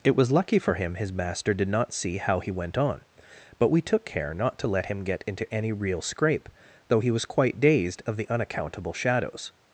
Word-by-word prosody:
It 135 - +5
was 130 -1 +5
lucky 190 +7 +4
for 190 - +2
him 90 -2 -3
his 95 -1 -5
master 90 +3 -1
did 100 0 0
not 110 +5 0
see 95 -1 -2
how 95 -2 +1
he 100 - -7
went 90 -3 -5
on; - - 0 0.6
but - - +6
we 165 +1 +5
took 220 +5 +1
care 75 - -4
not 85 - -1
to - - -1
let 95 -2 0
him 100 -1 -5
get 95 -1 -3
into 105 +2 -6
any 110 0 -1
real 100 -3 -2
scrape, - - 0 0.4
though 115 - +5
he 125 - +1
was 115 0 0
quite 135 -4 +1
dazed 145 - +4
of 115 -2 -3
the 110 -1 -5
unaccountable 115 -2 -4
shadows. - - -1
105 Hz, 220 wpm, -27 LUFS, 95-120 Hz, 0.6 s, but